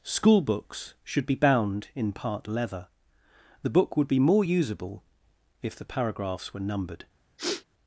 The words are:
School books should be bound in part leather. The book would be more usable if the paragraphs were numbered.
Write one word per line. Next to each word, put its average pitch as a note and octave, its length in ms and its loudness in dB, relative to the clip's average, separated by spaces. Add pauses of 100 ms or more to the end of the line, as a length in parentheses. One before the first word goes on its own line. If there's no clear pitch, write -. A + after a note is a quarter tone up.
School A3 380 6
books - 640 -6
should C#3 240 -4
be C3+ 80 0
bound A2+ 580 2
in A2 180 -2
part G#2+ 360 -8
leather. G#2 400 -6 (720)
The - 80 -2
book E3 260 2
would D3 120 2
be C3+ 120 2
more F3+ 240 4
usable D3 640 -2 (580)
if A2+ 140 -6
the - 100 -14
paragraphs G2+ 680 -4
were G2 80 -8
numbered. G2 420 -6 (840)